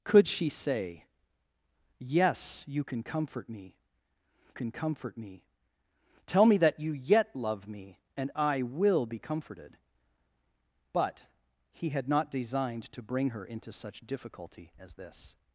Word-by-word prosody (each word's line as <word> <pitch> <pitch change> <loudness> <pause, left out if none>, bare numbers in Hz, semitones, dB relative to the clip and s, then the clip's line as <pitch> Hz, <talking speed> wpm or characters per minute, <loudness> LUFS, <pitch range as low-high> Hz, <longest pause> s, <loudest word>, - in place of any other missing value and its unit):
Could 205 -1 +9
she 165 -3 +1
say, 95 - -3 0.9
"Yes, 155 +3 +2
you 145 +1 -2
can 125 -4 -6
comfort 140 -8 -5
me 100 -5 -13 0.7
can 115 -2 -6
comfort 140 -5 -5
me. 95 -5 -13 0.8
Tell 195 +5 +7
me 215 -3 +8
that 160 -3 +5
you 155 +1 -2
yet 170 +11 +4
love 110 -5 -4
me, 100 -3 -13 0.2
and 135 0 -3
I 150 -3 +2
will 155 +3 +3
be 115 0 -8
comforted?" 155 - -8 1.1
But - - -1 0.5
he 165 - -4
had 135 -2 -3
not 150 +1 +2
designed 125 -3 -3
to 125 - -11
bring 130 +4 -1
her 110 -5 -9
into 110 +1 -11
such - - -10
difficulty 85 0 -11
as 90 -2 -17
this. - - -13
130 Hz, 140 wpm, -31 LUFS, 110-155 Hz, 1.1 s, Could